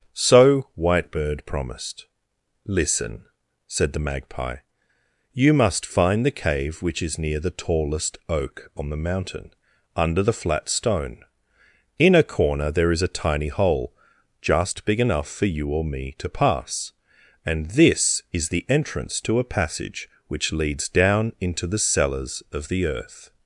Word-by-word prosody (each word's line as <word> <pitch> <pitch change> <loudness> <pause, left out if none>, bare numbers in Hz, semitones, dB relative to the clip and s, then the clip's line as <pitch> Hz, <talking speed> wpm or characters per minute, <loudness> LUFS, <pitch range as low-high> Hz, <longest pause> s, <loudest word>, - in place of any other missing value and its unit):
So 135 +2 +7
Whitebird 80 -3 -1
promised. 65 -3 -8 0.6
"Listen," - - -1 0.4
said - - -1
the - - -4
Magpie. 65 -3 -6 0.8
"You 140 +4 +5
must 115 - +3
find 100 +7 +2
the 145 - 0
cave 70 +3 -2
which 85 -2 -3
is 80 -2 -4
near 75 -1 -3
the - - -4
tallest 75 -1 -2
oak - - -5
on 75 - -8
the 75 - -6
mountain, 90 +4 -6 0.4
under 80 +3 +1
the 115 +4 +2
flat 85 -7 -3
stone. - - -1 0.7
In 180 +4 +8
a 160 - +8
corner 75 - -1
there 85 +2 +2
is 85 - 0
a - - -2
tiny 75 0 -1
hole, 70 -4 0 0.5
just 90 +2 0
big 105 +2 +1
enough 120 0 0
for - - -2
you 75 -7 -3
or 80 +2 -2
me 65 -3 -7
to - - -6
pass. - - -1 0.5
And 80 0 -3
this 160 +9 +5
is 85 -2 -2
the 85 -1 -3
entrance 145 +3 -1
to 110 +2 0
a - - +1
passage - - -5 0.2
which - - -2
leads 75 -2 -2
down 105 +5 +3
into 90 -2 -4
the 110 +5 -2
cellars 65 -8 +1
of 75 0 -7
the 90 +2 -1
earth. - - -7
85 Hz, 150 wpm, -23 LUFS, 75-105 Hz, 0.8 s, In